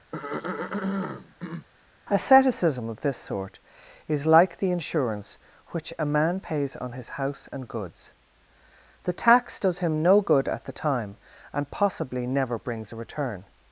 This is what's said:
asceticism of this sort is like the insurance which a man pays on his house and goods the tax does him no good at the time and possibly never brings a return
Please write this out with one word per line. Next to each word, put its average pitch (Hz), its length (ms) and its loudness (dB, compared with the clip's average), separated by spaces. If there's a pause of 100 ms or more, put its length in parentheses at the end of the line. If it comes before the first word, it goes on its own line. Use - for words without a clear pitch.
(2000)
asceticism 196 760 4
of 110 140 -8
this 139 160 0
sort 98 420 -6 (480)
is 147 180 0
like 160 320 6
the 185 140 2
insurance 127 680 -2 (300)
which - 300 -6
a 156 80 -2
man 156 340 2
pays 143 340 -2
on 123 180 -8
his 127 180 -10
house 139 420 -4
and 131 160 -8
goods - 460 -8 (880)
the 180 100 -2
tax 240 460 4
does 185 220 0
him 156 240 0
no 190 180 6
good 147 260 2
at - 200 -4
the 139 60 -8
time 120 440 -4 (380)
and 143 160 -4
possibly 131 560 -2
never 127 320 0
brings 113 340 -6
a 113 60 -10
return 113 480 -6 (260)